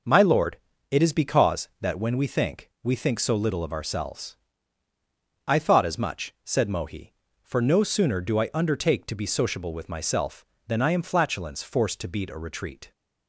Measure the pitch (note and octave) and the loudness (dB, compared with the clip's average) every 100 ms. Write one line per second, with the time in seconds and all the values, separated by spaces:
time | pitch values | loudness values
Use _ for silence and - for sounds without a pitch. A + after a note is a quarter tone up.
0 | - D3+ G3+ A2+ D#2+ - _ _ _ C#3 | 6 6 8 6 2 -4 _ _ _ 2
1 | E3 D#3 C#3 D3+ F#2 E2 - _ G2 E2+ | 2 2 2 4 4 2 -8 _ -4 -2
2 | A2+ B2+ C#3 - G2 - - _ A#2 C3 | -2 -2 -2 -2 -2 -4 -20 _ -4 0
3 | D3 A2+ - A2 G#2+ F#2 D#2+ D#2 - E2 | 0 -2 0 0 0 -2 -4 -6 -6 -6
4 | C#2 - - - _ _ _ _ _ _ | -6 -10 -16 -18 _ _ _ _ _ _
5 | _ _ _ _ - D3+ - D#3+ F2 E2+ | _ _ _ _ 0 0 6 4 4 -2
6 | F#2+ - - _ - - G#2+ F#2 D2 D2+ | -4 -4 -12 _ -4 -2 0 -2 -6 -12
7 | - _ _ _ _ B2+ A#2+ F3+ G#3+ - | -18 _ _ _ _ 0 4 2 2 2
8 | E3+ F#2 F#2 G#2+ A2+ D#3 E3 C#3 E3 B2+ | 2 0 0 0 0 -2 -2 0 0 0
9 | - G#2+ G2+ - A#2+ - F2 D#2+ D#2+ E2 | -4 -6 -4 -2 -2 -2 -6 -8 -8 -8
10 | - A#2 C#2 - _ _ - A2+ C3+ F3 | -2 -2 -2 -8 _ _ -4 -2 0 0
11 | - F3+ D#3+ - E2 C#2 - C3 G#2+ - | 0 0 0 -2 -8 -10 -4 0 0 -2
12 | F#2 G2+ F#2+ D#2 D#2+ - D#2+ C2+ - _ | -6 -6 -6 -8 -10 -8 -10 -12 -20 _
13 | _ _ | _ _